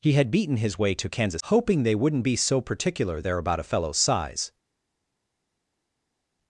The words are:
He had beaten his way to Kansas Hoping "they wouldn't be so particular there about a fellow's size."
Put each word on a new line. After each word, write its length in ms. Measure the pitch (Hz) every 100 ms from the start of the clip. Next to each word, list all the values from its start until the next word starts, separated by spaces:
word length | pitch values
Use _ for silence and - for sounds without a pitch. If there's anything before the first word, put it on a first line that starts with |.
He 120 | 156
had 180 | 143 123
beaten 260 | 165 175 120
his 220 | 110 98
way 160 | 101
to 140 | 95 90
Kansas 340 | - 104 85
Hoping 400 | - 220 226 170
"they 140 | 113 107
wouldn't 280 | 147 143
be 120 | 117 120
so 260 | - 135
particular 580 | - 107 185 175 101 78
there 180 | 92 90
about 220 | 82 85
a 40 |
fellow's 340 | 82 104 80 -
size." 540 | - 110 73 - - _ _ _ _ _ _ _ _ _ _ _ _ _ _ _ _ _ _ _